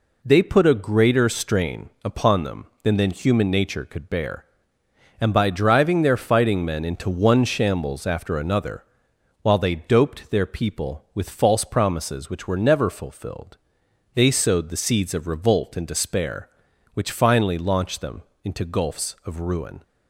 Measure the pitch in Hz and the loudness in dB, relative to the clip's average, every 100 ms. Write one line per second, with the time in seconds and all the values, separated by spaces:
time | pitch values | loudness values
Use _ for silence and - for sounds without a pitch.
0 | _ _ 123 147 190 202 165 120 95 107 | _ _ 4 4 6 4 4 2 2 4
1 | 113 127 117 - - 101 82 57 50 _ | 4 4 0 -2 -2 0 0 -6 -16 _
2 | 104 - 117 98 71 52 - _ 107 104 | -10 0 2 2 -2 -10 -18 _ 0 2
3 | 101 92 131 120 98 95 98 - 65 82 | 0 0 2 2 2 0 -2 -6 -10 -14
4 | 73 90 71 - _ _ _ _ _ _ | -8 -6 -6 -12 _ _ _ _ _ _
5 | _ _ 113 104 101 90 107 120 151 175 | _ _ 0 2 0 2 2 4 4 2
6 | 151 123 - 117 117 95 85 78 82 87 | 2 0 2 2 2 0 -2 -2 -4 -4
7 | - 90 107 123 120 - 104 92 73 69 | -4 2 4 4 2 0 0 0 -4 -6
8 | 95 82 - 78 78 101 85 53 _ _ | -6 -6 -4 -4 0 -2 -2 -12 _ _
9 | _ _ _ _ 110 104 92 82 - 117 | _ _ _ _ 0 2 2 -2 2 4
10 | 143 - - 107 92 - 113 - 71 73 | 4 -2 -4 -2 -2 -4 -6 -4 -8 -8
11 | _ 104 92 - 113 107 - 123 101 82 | _ -8 -8 0 2 2 0 0 0 -2
12 | - 69 78 90 - 92 117 151 104 - | -6 -10 -10 -12 -6 0 2 2 0 -4
13 | 67 - - - - _ _ _ _ _ | -14 -12 -14 -14 -18 _ _ _ _ _
14 | _ - 131 131 - 90 80 85 - 113 | _ 2 2 2 2 0 -2 -8 -2 -2
15 | 90 87 80 80 107 95 64 92 82 82 | 0 -4 -6 -2 2 2 0 -10 -8 -8
16 | - 101 76 50 - _ _ _ _ - | -4 -4 -4 -8 -16 _ _ _ _ -8
17 | - - 117 120 101 85 90 95 90 - | -8 0 2 4 2 -2 -2 -2 -2 -8
18 | 76 53 - _ 101 - 85 92 78 - | -10 -12 -20 _ -10 -8 -6 -4 -4 -6
19 | - - - 80 85 87 57 50 _ _ | -10 -10 -12 -8 -4 -4 -6 -16 _ _